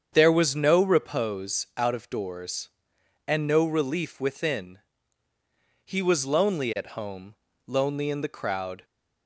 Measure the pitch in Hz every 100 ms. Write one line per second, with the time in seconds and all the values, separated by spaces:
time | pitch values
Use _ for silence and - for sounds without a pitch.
0 | _ 156 160 165 156 143 147 175 190 170
1 | - 143 110 98 98 - - - 123 120
2 | - 120 95 90 90 - - _ _ _
3 | _ _ - 156 147 156 165 156 135 170
4 | 156 - 135 - 160 123 90 90 _ _
5 | _ _ _ _ _ _ _ _ _ 190
6 | 180 165 135 151 208 175 127 104 - -
7 | 104 95 95 _ _ _ - 131 139 143
8 | 147 147 147 - 110 95 95 92 _ _
9 | _ _